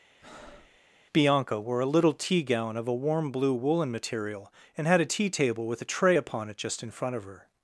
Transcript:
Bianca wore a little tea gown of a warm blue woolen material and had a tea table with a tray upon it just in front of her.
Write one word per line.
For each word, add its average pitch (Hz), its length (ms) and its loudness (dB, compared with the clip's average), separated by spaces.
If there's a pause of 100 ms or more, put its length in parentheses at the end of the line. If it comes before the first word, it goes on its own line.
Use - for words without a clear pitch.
(1120)
Bianca 139 480 4
wore 120 200 -2
a 131 80 2
little 160 260 6
tea 170 300 0
gown 113 340 -2
of 117 100 -4
a 123 60 0
warm 147 380 -2
blue 131 220 0
woolen 143 360 0
material 104 640 -6 (240)
and 147 80 -4
had 175 160 4
a 156 60 0
tea 202 240 -2
table 117 360 0
with 117 140 -4
a 120 60 -10
tray 180 320 4
upon 117 340 -2
it 104 80 -14
just - 240 -6
in 117 80 -10
front 123 260 -6
of 104 100 -8
her. 95 200 -18 (180)